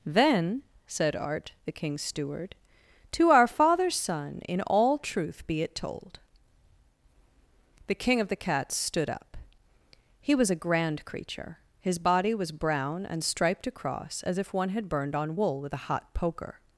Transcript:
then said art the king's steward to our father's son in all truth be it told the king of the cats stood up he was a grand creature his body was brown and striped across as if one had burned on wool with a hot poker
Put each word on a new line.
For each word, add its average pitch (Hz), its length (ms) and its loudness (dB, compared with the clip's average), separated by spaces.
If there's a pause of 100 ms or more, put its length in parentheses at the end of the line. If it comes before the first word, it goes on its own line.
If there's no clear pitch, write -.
then 208 580 4 (240)
said 151 280 0
art - 380 -6 (120)
the 160 60 -6
king's 147 300 -6
steward 147 540 -8 (560)
to 330 200 6
our 240 160 10
father's 339 480 4
son 147 520 -4
in 180 140 -2
all 240 360 4
truth 160 500 -6
be 160 140 -2
it - 140 -4
told - 440 -10 (1700)
the 196 80 -2
king 247 260 2
of 196 80 -2
the 190 60 -2
cats - 420 -2
stood 151 320 -2
up - 280 -10 (840)
he 285 140 2
was 240 160 4
a 180 40 4
grand 165 500 0
creature - 540 -12 (220)
his 180 160 0
body 180 380 2
was 185 160 -4
brown 156 540 -2
and 165 180 -6
striped - 440 0
across - 560 -6
as 180 180 -2
if 196 140 -6
one 185 180 0
had 202 180 -4
burned 143 260 -2
on 156 220 -2
wool 170 260 0
with 143 140 -6
a - 140 -8
hot - 260 -4
poker - 460 -4 (180)